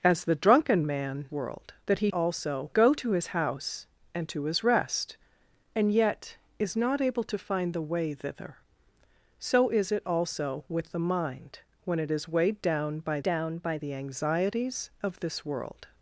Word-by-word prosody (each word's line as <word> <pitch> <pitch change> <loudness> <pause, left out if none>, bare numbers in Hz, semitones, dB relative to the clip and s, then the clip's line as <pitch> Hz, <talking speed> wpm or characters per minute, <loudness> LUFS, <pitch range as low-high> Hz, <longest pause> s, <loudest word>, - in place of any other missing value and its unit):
As 180 -2 +5
the 165 - +3
drunken 215 - +6
man 140 -1 -4
world 145 -5 -7
that 200 - +3
he 210 -1 +2
also 165 -5 -2
go 230 +5 +8
to 245 -6 -2
his 175 -3 +1
house 155 -5 -2 0.3
and 170 -2 -4
to 150 -4 -5
his 165 +8 0
rest, 240 0 +2 0.6
and 210 -2 +3
yet 220 -1 +1 0.2
is 210 -1 -2
not 255 +5 +1
able 255 -3 +1
to 210 - -4
find 185 -3 -2
the 170 - -2
way 160 -1 -2
thither, 140 0 -9 0.8
so 250 0 +4
is 205 -4 +2
it 210 -1 0
also 160 -5 -2
with 165 -1 -4
the 170 - -3
mind, 160 -5 -3 0.2
when 175 -2 -1
it 155 -1 -2
is 155 -1 -2
weighed 170 +6 +1
down 155 -3 -1
by 155 -2 -2
down 165 -2 -1
by 165 -2 -3
the 145 -1 -6
anxieties 165 - -2
of 195 -2 -4
this 165 -3 -4
world. 145 -4 -7
170 Hz, 170 wpm, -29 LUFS, 150-205 Hz, 0.8 s, go